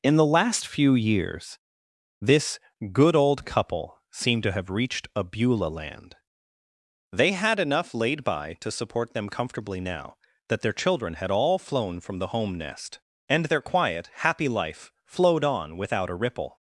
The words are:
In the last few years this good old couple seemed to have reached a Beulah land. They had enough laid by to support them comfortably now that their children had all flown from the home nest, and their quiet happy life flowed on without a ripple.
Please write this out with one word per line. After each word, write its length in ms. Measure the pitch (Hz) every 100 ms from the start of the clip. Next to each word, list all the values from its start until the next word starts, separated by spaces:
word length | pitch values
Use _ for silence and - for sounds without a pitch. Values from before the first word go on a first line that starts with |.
In 120 | 135
the 100 | 156
last 400 | 151 160 226 220
few 300 | - - 143
years 640 | 127 110 104 85 82 - - _ _ _ _ _ _
this 400 | 104 147 - - _ _ 104
good 240 | 95 156
old 300 | 160 143 143
couple 540 | - - - 87 - - _
seemed 300 | - 123 117
to 80 | 104
have 180 | 95 92
reached 380 | 98 123 - -
a 80 | 107
Beulah 500 | 90 107 123 113 82
land. 420 | 80 76 73 - - _ _ _ _ _ _ _ _ _
They 200 | 92 160
had 280 | 185 220 214
enough 340 | 151 147 175
laid 300 | 120 117 156
by 340 | - 78 73 85
to 100 | 110
support 420 | - 113 117 117
them 160 | 117 104
comfortably 500 | - 123 - 104 92
now 360 | 92 82 - - _ _ -
that 120 | 113
their 120 | 113
children 420 | - 185 175 90
had 160 | 82 92
all 260 | 98 147 185
flown 420 | - 135 101 87
from 200 | - 95
the 80 | 92
home 300 | 117 104 87
nest, 420 | 76 - - - _ _ _
and 160 | 156
their 160 | 156 151
quiet 480 | - 180 139 85 -
happy 320 | - 160 165 147
life 440 | 110 80 - - _
flowed 380 | _ - 180 165
on 340 | 147 120 78 82
without 320 | 101 107 90
a 60 |
ripple. 460 | 90 120 - 67 _ _